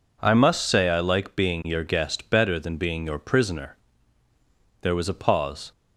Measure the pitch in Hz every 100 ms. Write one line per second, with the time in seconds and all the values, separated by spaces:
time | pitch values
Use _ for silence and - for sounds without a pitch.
0 | _ _ 107 113 143 165 - 110 92 85
1 | 90 95 - - 92 85 82 82 80 85
2 | 76 - - 110 107 85 82 80 87 82
3 | 80 73 - 131 104 80 67 - _ _
4 | _ _ _ _ _ _ _ _ 90 87
5 | 85 92 - 90 71 73 - _ _